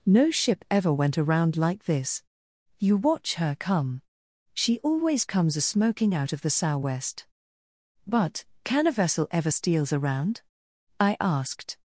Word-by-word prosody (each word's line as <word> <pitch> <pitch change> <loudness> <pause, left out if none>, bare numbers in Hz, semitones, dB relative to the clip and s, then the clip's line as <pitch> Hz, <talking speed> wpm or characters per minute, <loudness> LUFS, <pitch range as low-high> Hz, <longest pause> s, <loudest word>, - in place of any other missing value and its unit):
"No 235 +11 +6
ship 235 - +1
ever 200 -5 +3
went 145 0 +1
around 160 +1 +2
like 170 +6 -1
this. 140 -5 -1 0.6
You 205 0 +3
watch 310 +10 0
her 160 -4 -2
come. 140 -10 -2 0.5
She 235 0 +1
always 310 -3 +1
comes 175 -6 0
a - - -1
smoking 215 +2 +2
out 140 -3 -2
of 150 - -6
the 155 - -2
sou'west." 140 -4 -1 0.8
"But 210 -6 -1 0.2
can 290 +7 +2
a - - +4
vessel 170 - +1
ever 165 -2 0
steals 155 -2 0
around?" 145 - -1 0.6
I 205 +1 +3
asked. 140 -8 -3
170 Hz, 145 wpm, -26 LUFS, 150-215 Hz, 0.8 s, No